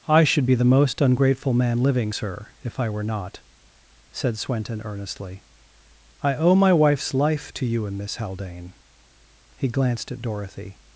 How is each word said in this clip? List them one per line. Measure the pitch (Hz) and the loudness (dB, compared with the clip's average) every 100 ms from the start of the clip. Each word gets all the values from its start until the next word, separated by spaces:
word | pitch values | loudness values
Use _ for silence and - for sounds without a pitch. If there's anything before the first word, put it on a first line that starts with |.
| - | 4
"I | 156 | 4
should | 156 - 127 | 4 2 2
be | 120 | 4
the | |
most | 123 131 143 - | 6 6 4 2
ungrateful | 131 123 135 135 139 | 2 4 2 2 0
man | 120 123 120 | 2 2 2
living, | 135 127 107 | 2 2 -2
sir, | - 104 87 - _ | -4 -6 -8 -14 _
if | 117 - | -10 -4
I | 117 | -4
were | 107 | -4
not," | 107 110 95 - _ _ _ _ _ _ _ | -4 -4 -8 -14 _ _ _ _ _ _ _
said | - 127 110 | -4 -4 -4
Swenton | - 117 107 110 | -4 -4 -4 -8
earnestly. | 110 101 98 - 95 92 _ _ _ _ _ _ _ _ | -8 -8 -10 -10 -12 -12 _ _ _ _ _ _ _ _
"I | 143 | -4
owe | 135 165 | 2 4
my | 190 190 | 4 6
wife's | 170 151 143 - | 6 4 2 -2
life | 131 147 156 - | 0 0 0 -6
to | - | -6
you | 123 117 104 | -2 -2 -2
and | 101 | -6
Miss | 101 - | -8 -8
Haldane." | 101 95 92 87 87 - _ _ _ _ _ _ _ | -8 -6 -8 -10 -14 -18 _ _ _ _ _ _ _
He | _ 131 | _ -4
glanced | 123 127 120 - | 0 0 -2 -6
at | 113 | -8
Dorothy. | 113 104 98 - 98 - _ | -6 -6 -8 -10 -14 -16 _